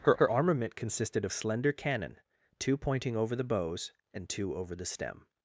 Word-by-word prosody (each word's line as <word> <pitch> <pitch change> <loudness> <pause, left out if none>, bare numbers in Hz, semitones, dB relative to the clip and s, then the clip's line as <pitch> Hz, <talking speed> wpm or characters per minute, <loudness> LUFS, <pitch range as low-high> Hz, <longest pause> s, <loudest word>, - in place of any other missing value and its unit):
Her - - +7
her - - +6
armament 145 -11 +3
consisted 110 -2 -1
of 100 - -4
slender 115 +9 +1
cannon, 135 -7 -2 0.4
two 135 +1 +2
pointing 130 -4 -1
over 110 +2 +1
the 130 - -1
bows, 90 -8 -1 0.2
and 90 - -10
two 100 -3 -2
over 90 -1 -6
the 90 +1 -9
stem. - - -5
115 Hz, 185 wpm, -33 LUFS, 100-130 Hz, 0.4 s, Her